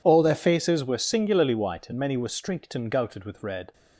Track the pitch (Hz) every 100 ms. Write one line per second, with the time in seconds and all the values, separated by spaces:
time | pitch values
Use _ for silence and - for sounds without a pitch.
0 | 175 160 160 147 170 170 - 165 131 120
1 | - 226 208 196 139 113 101 85 - 120
2 | 139 131 120 - - 180 - - 113 135
3 | 117 104 98 - 104 95 92 _ _